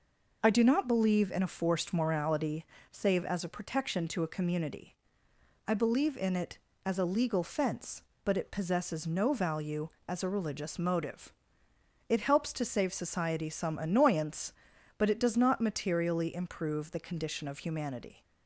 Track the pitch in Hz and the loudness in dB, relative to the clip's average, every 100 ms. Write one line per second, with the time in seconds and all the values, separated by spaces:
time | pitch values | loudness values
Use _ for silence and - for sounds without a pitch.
0 | _ _ _ _ 220 220 233 330 254 233 | _ _ _ _ 4 8 6 6 2 2
1 | 220 214 196 - 185 - 165 165 - 175 | 4 4 2 0 -2 0 0 2 0 0
2 | 160 160 151 156 156 156 - - - - | 2 0 0 0 0 -4 -8 -20 -20 -2
3 | 202 185 175 175 175 - - 269 262 185 | 2 2 0 -4 -4 -10 -4 -2 -2 -4
4 | 165 - 165 - 175 175 151 - - _ | -2 -2 -4 -2 0 0 -2 -6 -14 _
5 | _ _ _ _ _ _ - 208 226 240 | _ _ _ _ _ _ -4 0 2 2
6 | 302 262 190 180 175 - _ _ 196 185 | 0 0 -2 0 -4 -10 _ _ -4 0
7 | 175 202 247 185 170 - 262 127 - - | 0 2 2 0 -2 0 0 -2 -10 -16
8 | _ _ - 190 - - 175 180 - 160 | _ _ -2 -2 -2 -6 0 -2 -2 -6
9 | 160 170 226 254 175 156 151 151 156 _ | -2 0 0 2 0 -2 -4 -6 -6 _
10 | - 151 185 202 160 143 147 - 175 180 | -8 -4 -2 -2 -4 -6 -8 -2 0 0
11 | 147 - - _ _ _ _ _ _ _ | -2 -10 -18 _ _ _ _ _ _ _
12 | _ 226 - 294 294 - 240 - 190 - | _ 0 4 2 2 -6 -2 0 -2 -2
13 | 175 185 165 160 156 - 165 156 156 214 | -6 -2 -2 -2 -4 -4 -4 -2 2 6
14 | 285 165 156 - - - - _ - _ | 6 4 -2 -6 -14 -14 -20 _ -20 _
15 | 208 220 240 220 247 - 220 - 196 170 | 2 4 2 4 2 4 0 -2 0 0
16 | 170 165 165 170 180 - 156 151 156 160 | 2 0 -2 -2 -6 -4 -4 -2 -4 -8
17 | - 170 156 - 147 139 165 156 147 123 | -6 -4 -4 -4 -8 -6 -6 -4 -4 -6
18 | - - _ _ | -12 -20 _ _